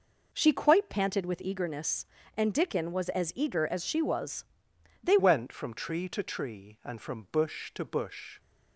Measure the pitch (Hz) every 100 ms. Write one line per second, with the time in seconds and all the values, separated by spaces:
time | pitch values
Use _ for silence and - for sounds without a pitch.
0 | _ _ _ - 311 - - 359 - -
1 | 196 190 180 175 185 190 175 147 156 -
2 | - - - - 214 233 370 180 165 180
3 | 180 180 170 - 285 175 156 180 - 311
4 | 262 123 147 - - _ _ _ - _
5 | - 202 185 139 117 - 127 113 - 165
6 | 180 - - - 135 104 101 107 - 120
7 | - 117 101 156 156 - - - 160 143
8 | 101 - - - _ _ _